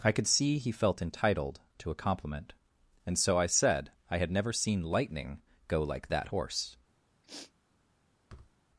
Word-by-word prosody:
I 110 - +6
could 110 - -1
see 145 +5 +5
he 125 -4 -3
felt 100 -5 +1
entitled 85 -4 -1 0.2
to - - -7
a - - -6
compliment, 75 -1 -4 0.5
and 90 0 -3
so 95 -2 +5
I 90 - +4
said - - +4 0.2
I 85 - -1
had 85 -1 -1
never 100 +5 0
seen 105 -4 +1
lightning 75 -4 -3 0.3
go 80 - +1
like 75 -3 -6
that - - -2
horse. - - -4
90 Hz, 150 wpm, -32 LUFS, 80-110 Hz, 0.5 s, I